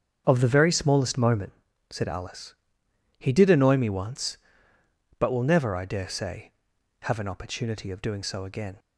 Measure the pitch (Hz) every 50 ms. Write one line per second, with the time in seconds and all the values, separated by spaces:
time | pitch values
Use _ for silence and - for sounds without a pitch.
0 | _ _ _ _ _ - 135 123 127 120 127 143 156 175 170 - - 147 139 143
1 | 131 - - 131 117 117 120 104 95 - _ _ _ _ _ _ _ _ - -
2 | - 92 78 90 90 87 - - - - _ _ _ _ _ _ _ _ _ _
3 | _ _ _ _ - 139 123 160 196 185 175 143 135 135 135 135 123 107 98 95
4 | 101 110 135 - - - - _ _ _ _ _ _ _ _ _ _ _ _ _
5 | _ _ _ _ 123 110 127 123 123 139 175 170 135 110 92 90 95 95 117 98
6 | 92 - - - 110 90 87 98 - _ _ _ _ _ _ _ _ _ _ _
7 | - - 120 110 104 98 92 _ - - - - 120 113 110 - - 98 92 95
8 | - 113 104 98 98 - - 98 95 95 - 113 107 98 95 104 _ _ _